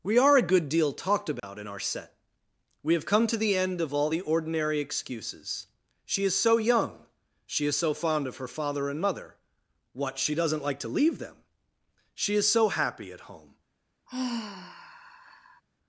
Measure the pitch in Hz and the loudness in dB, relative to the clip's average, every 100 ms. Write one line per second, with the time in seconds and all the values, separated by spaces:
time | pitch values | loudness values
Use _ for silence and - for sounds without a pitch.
0 | 180 233 277 285 170 180 147 160 151 - | 4 4 6 6 6 4 4 2 2 0
1 | 185 202 - 120 101 98 104 101 - 110 | 0 0 0 -4 -6 -10 -8 -6 -6 -6
2 | 82 _ _ _ _ _ _ _ 151 170 | -10 _ _ _ _ _ _ _ 0 0
3 | - 214 233 220 214 185 185 175 156 143 | 4 2 4 2 2 2 0 0 0 2
4 | 151 160 170 165 160 160 151 151 143 - | 2 0 0 0 0 -2 0 -2 -2 -6
5 | - 117 - 82 - - - _ _ _ | -6 -8 -8 -12 -10 -10 -12 _ _ _
6 | - - 196 180 226 226 220 240 131 82 | -6 0 0 2 4 4 4 2 0 -8
7 | - _ _ _ - - 147 143 160 147 | -20 _ _ _ -8 -2 0 0 0 0
8 | 165 156 135 - 131 - 147 143 139 147 | 0 0 0 -6 -8 -4 -4 -2 -4 -2
9 | 196 123 82 _ _ _ _ _ _ 127 | -2 -2 -10 _ _ _ _ _ _ -6
10 | 135 - - 151 165 151 139 139 117 135 | -6 -2 -2 0 0 0 -2 -4 -4 0
11 | 302 208 101 76 _ _ _ _ _ _ | 0 0 -12 -14 _ _ _ _ _ _
12 | _ - - 208 202 233 214 160 135 - | _ -6 0 2 2 4 2 2 -2 -2
13 | 95 90 - 87 76 _ _ _ _ _ | -14 -14 -16 -18 -20 _ _ _ _ _
14 | _ 254 254 233 208 190 180 180 - - | _ -6 -4 -4 -8 -12 -16 -18 -20 -20
15 | - - - - - - _ _ | -20 -20 -20 -20 -20 -20 _ _